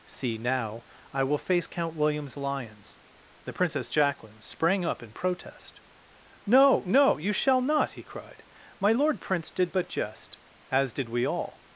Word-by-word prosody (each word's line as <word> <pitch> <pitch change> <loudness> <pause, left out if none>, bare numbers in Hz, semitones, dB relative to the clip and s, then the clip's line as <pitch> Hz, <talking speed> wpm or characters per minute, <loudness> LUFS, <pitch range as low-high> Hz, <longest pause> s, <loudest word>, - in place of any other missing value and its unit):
See, 120 -4 -2
now: 115 -1 -2 0.3
I 135 0 +1
will 145 +2 +1
face 175 +2 0
Count 165 -2 -4
William's 150 -3 -1
lions!" 135 -7 -6 0.5
The - - -7
Princess - - 0
Jacqueline 135 -8 0
sprang 175 - 0
up 170 - -2
in 115 -2 -13
protest. 180 +6 -5 0.6
"No, 265 +5 +6
no; 270 +9 +5
you 195 +8 -1
shall 260 +5 +4
not!" 300 +4 +1
he - - -11
cried. - - -13 0.4
"My 205 +2 +4
lord 290 +6 +2
prince 175 -4 -1
did 180 -1 0
but 185 -2 -1
jest, - - -5 0.3
as 135 -2 +1
did 130 -4 -4
we 120 +1 0
all. - - -4
150 Hz, 165 wpm, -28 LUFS, 130-190 Hz, 0.6 s, No